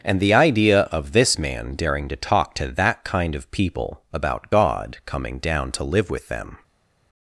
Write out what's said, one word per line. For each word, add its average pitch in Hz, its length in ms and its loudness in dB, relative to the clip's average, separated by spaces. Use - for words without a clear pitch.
And 98 160 0
the 101 140 4
idea 107 480 6
of 73 200 -4
this 117 260 4
man 65 380 -6
daring 71 340 -2
to 69 60 -6
talk - 400 0
to 71 120 -4
that 92 360 -2
kind 85 320 -2
of - 160 -12
people - 500 -4
about 73 400 -4
God 62 560 0
coming 65 340 -8
down 71 340 -4
to - 100 -8
live 82 260 0
with - 180 -6
them! 55 300 -8